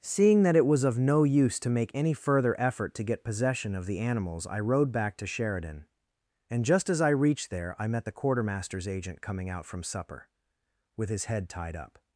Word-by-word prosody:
Seeing 210 Hz, +1 st, +6 dB
that 175 Hz, -4 st, +5 dB
it -, -, +7 dB
was 145 Hz, -2 st, +4 dB
of 130 Hz, -4 st, +2 dB
no 145 Hz, +4 st, +4 dB
use 140 Hz, -3 st, +4 dB
to 125 Hz, -, -3 dB
make 120 Hz, -1 st, -1 dB
any 155 Hz, +3 st, +1 dB
further 135 Hz, -4 st, +2 dB
effort 125 Hz, -1 st, -2 dB
to 110 Hz, -, -5 dB
get 115 Hz, +1 st, -4 dB
possession 115 Hz, -2 st, -2 dB
of 90 Hz, -1 st, -7 dB
the 100 Hz, +2 st, -5 dB
animals 95 Hz, -8 st, -3 dB
I 100 Hz, +4 st, -5 dB
rode 130 Hz, +4 st, +2 dB
back 105 Hz, -5 st, -2 dB
to 100 Hz, -, -8 dB
Sheridan, 90 Hz, -, -5 dB, 0.6 s
and 120 Hz, 0 st, -1 dB
just 180 Hz, +7 st, +3 dB
as 170 Hz, -3 st, +2 dB
I 155 Hz, -, +5 dB
reached 145 Hz, 0 st, +2 dB
there 90 Hz, -2 st, -7 dB
I 105 Hz, -, -4 dB
met 115 Hz, -1 st, -3 dB
the 110 Hz, -, -6 dB
quartermaster's 100 Hz, -9 st, -3 dB
agent 95 Hz, -3 st, -8 dB
coming 95 Hz, -3 st, -7 dB
out 90 Hz, -3 st, -8 dB
from 90 Hz, +1 st, -10 dB
supper, 80 Hz, -, -9 dB, 0.7 s
with 110 Hz, -1 st, -4 dB
his 105 Hz, -4 st, -3 dB
head 105 Hz, -5 st, -4 dB
tied 85 Hz, -2 st, -9 dB
up. 75 Hz, -6 st, -13 dB
115 Hz, 210 wpm, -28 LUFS, 95-135 Hz, 0.7 s, it